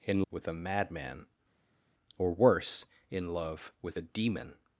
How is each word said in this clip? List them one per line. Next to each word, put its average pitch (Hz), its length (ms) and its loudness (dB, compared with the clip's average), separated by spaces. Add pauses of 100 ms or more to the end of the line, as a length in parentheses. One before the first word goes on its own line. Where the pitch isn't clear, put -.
In 98 280 2
with 82 160 -8
a 82 80 -4
madman! 85 720 -4 (880)
Or 90 140 2
worse 92 560 4 (240)
in 90 180 -2
love 82 440 -4 (100)
with 104 160 -6
a 87 40 -4
demon! 90 520 -2 (260)